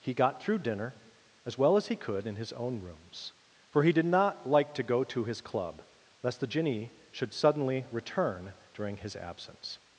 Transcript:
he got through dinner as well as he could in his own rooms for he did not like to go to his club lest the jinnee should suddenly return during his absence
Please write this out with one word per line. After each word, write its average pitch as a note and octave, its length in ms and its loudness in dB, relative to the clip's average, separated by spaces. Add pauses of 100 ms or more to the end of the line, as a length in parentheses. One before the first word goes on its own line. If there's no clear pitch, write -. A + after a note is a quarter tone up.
he C3 120 -4
got C3+ 300 2
through A3 160 0
dinner A#2 360 -4 (500)
as A#2+ 120 -8
well D3+ 200 6
as G#3 100 0
he A#3 80 -2
could G2+ 320 -4
in G#2 80 -6
his G#2+ 180 -8
own A#2+ 280 -4
rooms E2+ 500 -14 (380)
for D3 140 6
he E3 100 6
did D#3+ 120 4
not F#3 440 2
like C#3+ 240 6
to C3+ 100 -2
go B2 220 2
to B2 180 -4
his A2 160 -4
club E2+ 440 -6 (380)
lest B2 180 -2
the C3+ 80 -2
jinnee A#2+ 440 -2 (200)
should - 220 -6
suddenly C3+ 580 2
return A2 600 -4 (200)
during G2+ 240 -6
his G2 180 -10
absence - 640 -12 (200)